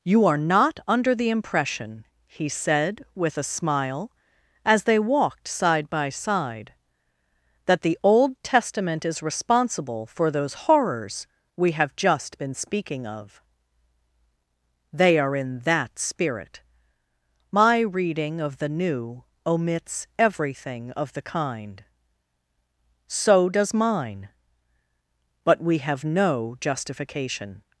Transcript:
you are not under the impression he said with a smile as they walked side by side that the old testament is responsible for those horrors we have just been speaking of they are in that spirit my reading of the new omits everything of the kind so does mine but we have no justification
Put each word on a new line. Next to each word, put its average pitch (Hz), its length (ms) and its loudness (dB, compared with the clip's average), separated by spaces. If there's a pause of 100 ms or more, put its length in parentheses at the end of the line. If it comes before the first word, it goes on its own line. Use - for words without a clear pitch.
you 208 220 6
are 151 120 6
not 190 500 2
under 247 260 2
the 233 160 0
impression 143 760 -4 (200)
he - 240 -6
said 160 640 -2
with 170 240 -2
a 147 60 -4
smile 143 680 -4 (540)
as 214 180 4
they 220 140 4
walked 214 500 0
side 160 440 0
by 147 180 -2
side 135 640 -6 (920)
that 185 160 2
the 170 180 0
old 247 400 4
testament 185 640 0
is 165 160 -4
responsible 156 840 -2
for 160 240 0
those 143 340 -4
horrors 165 600 2 (280)
we 175 180 2
have 151 220 0
just - 440 0
been 135 160 -6
speaking 143 500 -6
of 107 380 -12 (1500)
they 170 280 6
are 139 160 0
in 131 260 -4
that 151 380 -2
spirit - 600 -4 (920)
my 226 300 4
reading 165 600 -2
of 143 160 -4
the 147 120 -4
new 131 540 -4 (220)
omits 165 640 -2 (100)
everything 139 760 -2
of 143 200 -6
the 143 80 -8
kind 110 640 -6 (1200)
so 185 420 4
does 202 220 0
mine 143 580 -2 (1120)
but - 180 4
we 165 160 2
have 143 260 -4
no 156 560 0
justification 131 1000 -6 (200)